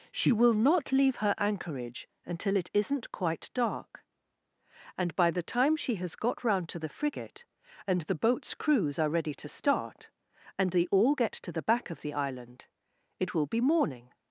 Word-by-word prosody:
She - - +2
will 235 0 +5
not 275 +9 +3
leave 265 -1 +4
her 205 -1 +1
anchorage 155 - -3 0.2
until 180 +4 -2
it 180 -3 0
isn't 235 +6 0
quite 165 -4 -2
dark; 245 -2 -3 0.9
and 175 -4 -2
by 175 -2 +4
the 180 0 -2
time 255 - +2
she 265 -6 -2
has 180 -3 -5
got 245 +2 -2
round 195 -7 +1
to 170 - -5
the 155 -1 -5
frigate, 295 - -5 0.4
and 185 -3 +1
the 175 +4 -2
boat's 245 - 0
crews 200 - +1
are 155 -2 +2
ready 160 -1 -1
to 145 - -7
start, 280 - -2 0.5
and 190 -2 +1
they 175 0 +2
all 220 +11 +4
get 235 -6 0
to 175 - -6
the 165 - -3
back 230 +3 +1
of 170 - -8
the 150 - -5
island, 130 -4 -5 0.5
it 185 - -2
will 155 -4 +2
be 225 +11 -1
morning. 150 - +1
190 Hz, 185 wpm, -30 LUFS, 160-240 Hz, 0.9 s, will